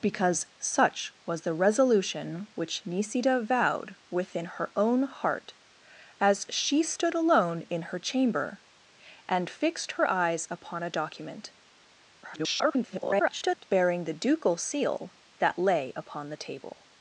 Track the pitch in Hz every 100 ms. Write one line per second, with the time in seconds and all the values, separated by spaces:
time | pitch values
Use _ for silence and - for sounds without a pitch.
0 | 208 - 185 165 - - - - 254 -
1 | - _ - 170 180 160 190 220 262 214
2 | 185 156 156 165 208 - 165 - 185 175
3 | 208 247 262 254 220 254 165 - - 196
4 | _ 180 185 - 170 - - - 220 247
5 | 269 - 170 - - - - - - -
6 | - - 202 202 - - - 285 320 -
7 | 339 339 330 285 175 165 - 170 170 180
8 | - 254 262 147 135 - _ _ _ -
9 | - - - 180 180 - 311 330 - -
10 | 320 185 170 165 - 175 - 170 170 165
11 | 156 - 156 214 - - _ _ _ _
12 | _ _ - - 156 - 311 262 233 -
13 | - 196 - - - 359 - 190 180 175
14 | 160 156 240 320 202 170 - 285 202 -
15 | 190 - - - 165 151 190 170 131 -
16 | - 151 147 151 - 135 - - - _